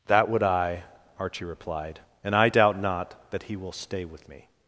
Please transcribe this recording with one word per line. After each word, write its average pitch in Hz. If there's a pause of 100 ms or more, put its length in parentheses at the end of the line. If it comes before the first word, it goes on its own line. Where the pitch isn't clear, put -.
"That 107
would 110
I," 87 (360)
Archie 92
replied; 80 (220)
"and 101
I 110
doubt 107
not 92 (160)
that 98
he 104
will 92
stay 92
with 80
me." 71 (200)